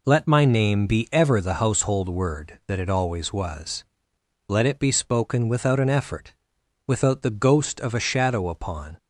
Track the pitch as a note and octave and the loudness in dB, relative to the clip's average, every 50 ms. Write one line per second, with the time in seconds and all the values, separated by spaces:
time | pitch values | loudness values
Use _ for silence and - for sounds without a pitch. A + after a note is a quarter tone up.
0 | _ C3 C#3+ D#3 - D#3+ D3+ D3 D3 C3+ A#2+ A2 G#2+ G#2 G#2 G2+ G2+ F#2+ A2+ A2 | _ 2 2 2 4 2 4 4 6 4 4 4 4 2 2 0 0 2 0 0
1 | A2+ _ - D#3+ E3 C#3+ B2+ G#2 F2 F#2 F2 - A#2 A2 G#2 - - - G2+ G2 | 0 _ 2 2 2 4 2 0 0 -2 -2 0 0 0 0 0 0 0 -2 -2
2 | F#2+ F2+ F2 F#2 F#2 F2 D#2 D#2 D2+ - - _ _ - G2 F#2 F#2 F#2 F#2+ F#2 | -2 -2 -2 -2 -2 -4 -4 -8 -12 -16 -20 _ _ -6 -4 -4 -2 -2 0 0
3 | F#2 F2 E2+ E2+ E2 - - G2 F#2+ D#2+ D2 D2+ D2+ - - - - _ _ _ | 0 -2 -4 -6 -6 -6 -4 -4 -4 -4 -8 -10 -10 -10 -12 -12 -12 _ _ _
4 | _ _ _ _ _ _ _ _ _ - G2+ G#2+ A#2 C#3 C#3 _ C#3 C#3 B2 - | _ _ _ _ _ _ _ _ _ -2 0 2 2 2 0 _ -2 0 0 0
5 | - _ B2 A#2 A2+ - - B2 A#2 A2+ A#2+ B2 - C3 C3 C3+ C3+ C3 C#3 C#3 | -2 _ -2 -2 0 0 0 0 0 0 -2 0 0 0 2 2 2 2 2 0
6 | - - - - - - _ _ _ _ _ _ _ _ _ _ _ - B2+ - | -2 -4 -10 -12 -12 -18 _ _ _ _ _ _ _ _ _ _ _ -4 0 2
7 | - C3 C3+ - - B2+ G#2+ G2+ C3+ C3 C#3+ D3+ C#3 - - - - B2 A2+ A#2 | 2 0 0 0 -2 -4 -2 2 4 4 4 4 2 -2 -8 -8 -6 -4 -4 -4
8 | - - - C3 C3 C3 B2 A2 F#2 F2 E2 _ - - E2+ D#2 D2 D2 E2 - | -4 -2 0 0 0 0 0 -2 -2 -4 -6 _ -8 -8 -8 -8 -10 -14 -16 -18
9 | _ | _